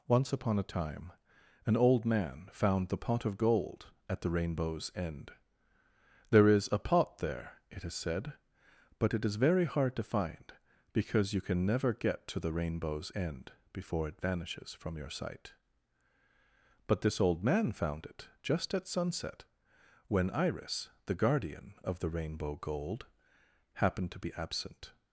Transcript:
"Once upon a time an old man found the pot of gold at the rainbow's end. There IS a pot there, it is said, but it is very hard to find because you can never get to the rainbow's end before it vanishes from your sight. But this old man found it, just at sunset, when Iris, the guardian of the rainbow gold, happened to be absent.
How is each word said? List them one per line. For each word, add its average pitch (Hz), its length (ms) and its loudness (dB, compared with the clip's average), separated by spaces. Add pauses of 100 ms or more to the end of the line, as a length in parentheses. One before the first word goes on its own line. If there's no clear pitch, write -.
"Once 127 260 4
upon 110 240 0
a 98 120 -2
time 82 440 -6 (520)
an 107 120 2
old 123 280 6
man 92 460 -2
found 95 380 2
the 98 80 0
pot 117 260 -2
of 101 140 -4
gold 110 540 0 (180)
at 95 120 -4
the 87 100 0
rainbow's 82 640 -2
end. 80 360 -8 (1000)
There 104 160 10
IS 104 240 6
a 104 80 2
pot - 400 2
there, 67 500 -6
it - 160 -12
is 85 80 -6
said, 98 400 -4 (640)
but 110 160 2
it 107 100 0
is 104 120 0
very 165 300 4
hard 131 300 0
to - 80 -2
find - 500 -4 (380)
because 104 420 0
you 95 80 0
can 90 240 0
never 120 280 0
get - 340 -2
to - 120 -6
the 87 120 -2
rainbow's 82 600 -2
end 80 400 -6 (200)
before 82 340 -4
it 76 140 -10
vanishes 90 520 -4
from 82 240 -8
your 71 140 -10
sight. - 440 -10 (1300)
But 104 140 2
this 107 200 0
old 90 240 4
man 160 280 2
found 78 340 -4
it, - 220 -18 (120)
just - 320 -2
at 190 140 -4
sunset, - 580 -4 (640)
when 92 240 2
Iris, - 580 -2 (160)
the 95 100 0
guardian 95 600 0 (100)
of 87 140 -4
the 87 100 -2
rainbow 80 480 -4
gold, 76 500 -6 (680)
happened 92 380 0
to 95 60 -12
be - 160 -8
absent. - 580 -10 (200)